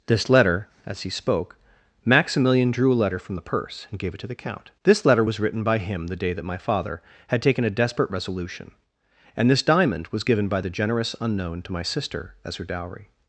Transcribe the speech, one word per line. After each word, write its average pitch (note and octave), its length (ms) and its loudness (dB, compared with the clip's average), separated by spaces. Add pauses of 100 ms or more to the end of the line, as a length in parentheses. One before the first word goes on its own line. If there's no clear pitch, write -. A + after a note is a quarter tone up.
This A#2 240 2
letter" G2+ 360 4 (160)
(as - 180 -10
he F#2 100 -8
spoke, - 480 -2 (440)
Maximilian B2+ 680 4
drew B2+ 200 2
a B2 60 4
letter F#2+ 220 0
from - 160 -8
the F2 80 -6
purse - 500 -6
and G2+ 80 -10
gave F#2 160 -4
it - 40 -16
to - 80 -12
the B2 80 -10
count),"this - 720 0
letter A2+ 200 8
was G#2+ 160 0
written G#2+ 240 -2
by A2 160 2
him F2 300 -4
the F2+ 140 -6
day F2+ 120 0
that D#2 100 -8
my F2+ 140 -6
father F2+ 420 -4 (280)
had A#2+ 120 0
taken B2+ 240 2
a G#2+ 60 0
desperate A#2+ 400 -2
resolution, F#2 640 -8 (600)
and A#2 140 2
this C3 140 4
diamond D3 460 2
was G#2+ 140 -4
given G#2+ 260 2
by F#2+ 120 0
the F#2+ 100 -4
generous A2+ 520 -2
unknown F#2 400 -4
to F#2+ 120 -10
my F2 80 -4
sister F2 600 -8
as - 140 -10
her F#2 80 -10
dowry." F2 420 -10 (220)